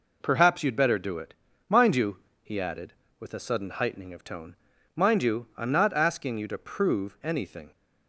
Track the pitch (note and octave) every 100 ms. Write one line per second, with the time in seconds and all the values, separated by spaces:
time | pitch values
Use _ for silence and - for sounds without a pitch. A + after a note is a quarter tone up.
0 | _ _ - C3+ F3 E3+ C#3+ A#2 C3+ G#2
1 | G2 E2+ D#2+ - _ _ _ G#3+ A#3+ C3
2 | G#2 G2 _ _ - G#2 F2+ D#2 G2 _
3 | _ _ A2 G#2 - A2+ G2 - A#2+ -
4 | F#2 F2 - F2+ E2 - _ _ _ -
5 | G3 G#3+ B2 A2 B2 - A#2 D3+ G3+ D3+
6 | E3 - C3+ A2 G#2 G#2 - - G3 A2
7 | G2 - D3+ E3 F#2 E2+ D2 _ _ _